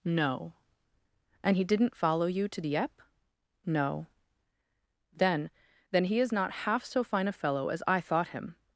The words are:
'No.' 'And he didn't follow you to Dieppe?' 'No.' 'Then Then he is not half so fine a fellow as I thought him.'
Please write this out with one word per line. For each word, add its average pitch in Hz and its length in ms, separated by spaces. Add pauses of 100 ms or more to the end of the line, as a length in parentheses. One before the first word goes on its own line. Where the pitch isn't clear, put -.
'No.' 165 500 (880)
'And 190 140
he 190 60
didn't 208 320
follow 165 300
you 185 220
to - 140
Dieppe?' 156 420 (640)
'No.' 151 420 (1040)
'Then 160 380 (400)
Then 180 140
he 208 160
is 247 120
not 190 360
half 220 180
so - 180
fine 196 240
a 202 60
fellow 139 360
as 165 180
I 185 120
thought 165 280
him.' - 300 (180)